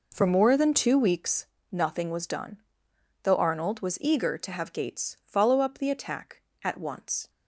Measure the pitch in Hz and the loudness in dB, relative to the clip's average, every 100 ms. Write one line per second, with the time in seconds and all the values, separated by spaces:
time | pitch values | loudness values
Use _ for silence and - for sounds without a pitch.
0 | _ - 190 185 220 269 302 294 233 269 | _ 0 2 4 4 4 4 2 4 4
1 | 220 175 - - - _ _ 175 160 165 | 4 0 -2 -6 -8 _ _ -2 -2 -2
2 | 170 170 - - - 202 _ _ _ _ | -4 -6 -6 -8 -8 -16 _ _ _ _
3 | _ _ - 185 165 160 170 226 185 - | _ _ 0 2 2 0 -4 -2 -4 -2
4 | 294 302 170 147 - 180 165 - 123 - | 0 0 0 -4 -8 -8 -6 -4 -6 -6
5 | - - _ 202 220 262 269 269 277 277 | -10 -10 _ 2 4 4 0 -2 -4 -4
6 | - 143 - - _ _ 185 - 156 131 | -6 -8 -10 -20 _ _ -6 -4 -8 -8
7 | - - - _ | -8 -8 -8 _